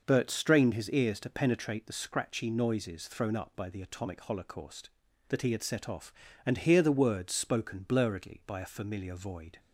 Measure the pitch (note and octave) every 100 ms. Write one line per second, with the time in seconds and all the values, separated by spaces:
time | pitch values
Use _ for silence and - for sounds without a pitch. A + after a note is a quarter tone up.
0 | - C3 - - - D#3 B2+ A2 G#2+ C#3+
1 | A#2 G2+ - - C3+ A#2 - A2 - -
2 | - C#3 - - A#2 A2+ A#2+ A2 F#2 D#2+
3 | - - A2 A2 - - F#2 F#2+ F#2 -
4 | G2+ F2 - G#2 - - D2+ - - _
5 | _ _ _ - B2+ A2 - A2 - F2+
6 | - - - - - B2 D#3 F3 D#3 C#3
7 | B2+ G2 F2+ - - A#2+ G#2+ G2 F#2 B2+
8 | A#2+ F#2+ - - - F#2+ F#2 - G2+ G#2
9 | F#2 F2+ G2 E2+ D#2+ - _